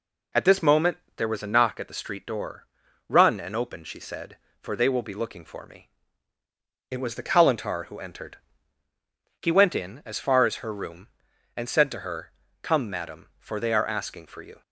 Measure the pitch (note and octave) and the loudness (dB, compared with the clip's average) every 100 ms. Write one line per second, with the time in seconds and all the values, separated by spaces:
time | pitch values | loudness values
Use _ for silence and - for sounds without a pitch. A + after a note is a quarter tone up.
0 | _ _ _ A#2+ - G3 D#3 D3+ E3+ - | _ _ _ 2 4 4 6 4 4 -2
1 | _ - A2+ A2 G#2 A#2 A#2 - G2+ - | _ -6 -4 -2 0 2 2 0 -10 -10
2 | - G2 - A2 E2+ - _ _ _ _ | -8 -10 -6 -6 -6 -10 _ _ _ _
3 | _ D3 F#3 G#2 F2+ A2 B2 E2+ D#2+ - | _ 6 6 4 -4 -4 -4 -8 -12 -14
4 | - E2+ E2+ - _ _ - G#2 B2+ B2+ | -10 -10 -10 -16 _ _ -8 0 2 2
5 | A2 G2 A2+ F2 D#2+ - F#2+ G2+ _ _ | -4 -6 -6 -8 -14 -14 -14 -20 _ _
6 | _ _ _ _ _ _ _ _ _ B2+ | _ _ _ _ _ _ _ _ _ -6
7 | B2+ - - F3 E3 A2+ A2 F2 E2+ F#2 | -6 -6 0 6 6 4 -4 -6 -6 -10
8 | F#2 - D#2+ - _ _ _ _ _ _ | -10 -12 -14 -16 _ _ _ _ _ _
9 | _ _ _ _ E3+ E3+ G3 G#2 F2+ B2 | _ _ _ _ 2 4 4 2 -6 -12
10 | A2+ G#2+ - B2+ A#2 - A#2 G#2 F2 E2+ | -10 -6 2 4 4 0 -8 -6 -6 -8
11 | G2 _ _ _ _ - A#2+ - C#3+ A#2+ | -20 _ _ _ _ -8 -2 2 2 0
12 | F#2 E2 - _ _ _ - D#3 A2+ F#2 | -8 -10 -12 _ _ _ 0 0 0 -6
13 | E2+ D#2+ - _ - G#2+ A2+ A2 - G#2+ | -8 -12 -18 _ -8 -4 0 0 0 -4
14 | - F2 E2 E2+ F2 F2 _ | -6 -14 -16 -16 -16 -18 _